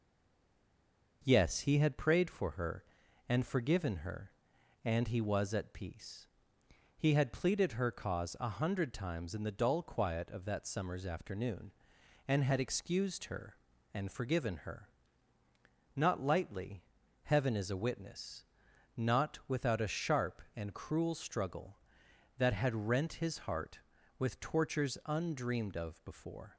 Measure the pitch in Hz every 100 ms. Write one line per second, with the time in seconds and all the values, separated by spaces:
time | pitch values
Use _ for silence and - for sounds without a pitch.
0 | _ _ _ _ _ _ _ _ _ _
1 | _ _ 131 120 85 - - 143 151 -
2 | - 170 170 - 85 87 85 95 _ _
3 | _ _ - 123 123 131 120 175 160 90
4 | 82 85 95 _ _ _ _ _ 120 113
5 | 113 120 107 101 101 107 - - 92 -
6 | - - - _ _ _ _ - _ _
7 | 156 147 131 - 175 202 185 113 120 -
8 | 104 87 87 - 117 92 160 190 147 -
9 | 95 85 85 107 107 98 117 165 - -
10 | 95 82 87 101 95 98 - - 92 90
11 | 92 82 - 101 123 87 95 _ _ _
12 | - - - 139 135 135 131 - - 180
13 | 196 - - - - - _ _ _ 101
14 | 98 - 123 165 123 85 - 85 - _
15 | _ _ _ _ _ _ _ _ _ -
16 | 165 - 135 170 180 98 92 98 _ _
17 | _ _ - 151 135 107 92 95 120 113
18 | 98 - - - _ _ _ - _ -
19 | 113 120 151 - - 131 123 110 107 -
20 | - 147 87 - - - 104 - - 156
21 | 165 165 - 120 95 85 - - _ _
22 | - - _ - 127 101 127 113 104 123
23 | 160 - 165 - - 82 - - _ _
24 | _ _ 131 - - 160 156 156 143 -
25 | - 156 170 135 120 120 104 85 82 -
26 | - - - 98 -